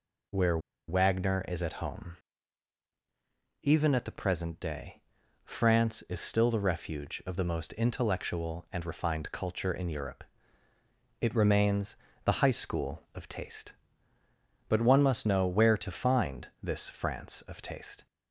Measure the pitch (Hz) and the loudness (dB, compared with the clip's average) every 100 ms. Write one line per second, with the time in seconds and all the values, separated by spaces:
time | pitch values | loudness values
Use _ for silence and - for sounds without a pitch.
0 | _ _ _ 98 90 82 - _ - 92 | _ _ _ 2 2 2 -2 _ -2 2
1 | 95 92 95 95 - 87 85 - 78 - | 4 4 0 0 -2 -4 -4 -4 -6 -6
2 | 87 82 _ _ _ _ _ _ _ _ | -12 -14 _ _ _ _ _ _ _ _
3 | _ _ _ _ _ _ 139 156 147 131 | _ _ _ _ _ _ 2 4 4 2
4 | - - 101 85 85 82 82 76 85 - | -2 -4 0 0 -2 -4 -6 -6 -10 -16
5 | _ _ _ _ - - 117 113 117 - | _ _ _ _ -16 0 4 4 2 -2
6 | - 90 - 113 120 113 98 82 - 73 | -4 0 2 4 2 2 0 -2 -4 -8
7 | 71 - - 90 87 82 - - 117 113 | -8 -8 -6 -2 0 -2 -4 -2 -2 0
8 | 117 92 - 85 82 82 - 87 82 - | 0 0 -2 -4 -4 -6 -6 -6 -6 -4
9 | 85 78 78 - 92 - 92 80 87 76 | -2 -2 -4 -6 -6 -4 -4 -2 -4 -4
10 | 67 - - _ _ _ _ _ _ _ | -6 -10 -20 _ _ _ _ _ _ _
11 | _ _ 117 110 104 104 104 101 101 - | _ _ 0 4 6 6 4 2 -2 -10
12 | _ _ - - 139 123 - 80 69 76 | _ _ -2 2 2 2 0 -2 -4 -6
13 | _ - - - - - - - _ _ | _ -14 -10 -10 -8 -12 -14 -18 _ _
14 | _ _ _ _ _ _ _ 110 117 135 | _ _ _ _ _ _ _ 2 6 6
15 | 139 127 107 98 92 92 113 110 - - | 4 2 2 2 2 4 4 4 -2 -2
16 | 127 127 78 64 - _ 87 76 - - | 0 2 0 -6 -14 _ -4 -4 -4 -4
17 | 78 65 - - - 85 - 82 - - | -4 -4 -8 -8 -8 -10 -10 -10 -10 -14
18 | _ _ _ | _ _ _